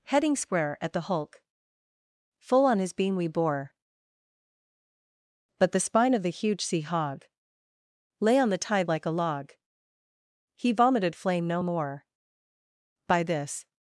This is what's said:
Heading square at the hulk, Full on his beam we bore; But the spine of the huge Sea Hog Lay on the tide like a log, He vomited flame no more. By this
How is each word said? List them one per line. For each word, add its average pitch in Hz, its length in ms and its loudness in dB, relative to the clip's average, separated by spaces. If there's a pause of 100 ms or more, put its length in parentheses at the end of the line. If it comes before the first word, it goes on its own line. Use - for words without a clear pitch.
Heading 294 300 2
square 156 460 -4
at - 120 -6
the 175 80 -2
hulk, 156 400 -6 (960)
Full 262 260 4
on 240 140 4
his 185 120 -2
beam 196 240 -2
we 175 120 -2
bore; 156 480 -2 (1800)
But 180 120 2
the 190 80 0
spine 247 340 2
of 202 100 0
the 175 60 0
huge 208 340 -4
Sea 165 180 -2
Hog 151 440 -6 (960)
Lay 233 180 4
on 247 100 4
the 185 80 0
tide 185 320 -2
like 160 200 -2
a 160 40 0
log, 160 420 -4 (1000)
He 247 160 0
vomited 226 440 2
flame 175 340 -2
no 175 160 -2
more. 156 440 -4 (1000)
By 175 160 4
this 151 420 -4 (220)